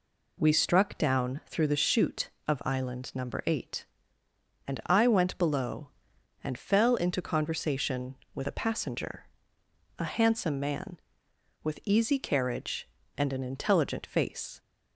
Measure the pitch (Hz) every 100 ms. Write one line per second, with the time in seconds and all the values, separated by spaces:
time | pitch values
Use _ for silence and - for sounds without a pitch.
0 | _ _ _ - 156 151 - 180 202 -
1 | 147 131 123 135 - - 151 143 - 240
2 | 180 - - _ - 143 - 135 127 123
3 | 131 131 127 - - 151 - - - _
4 | _ _ _ _ _ _ - 139 - 190
5 | 240 208 180 - 170 143 123 127 143 _
6 | _ _ _ _ - 127 - 202 233 254
7 | 180 185 - 156 151 160 - 135 - 127
8 | 127 131 _ - 139 - 226 220 - 120
9 | - - - _ _ _ _ _ _ -
10 | 165 - 226 226 165 139 143 143 - -
11 | _ _ _ _ _ _ 156 - - 208
12 | 226 - - 139 127 120 - - - _
13 | _ - 143 135 127 135 - 185 139 -
14 | - - 139 - - - _ _ _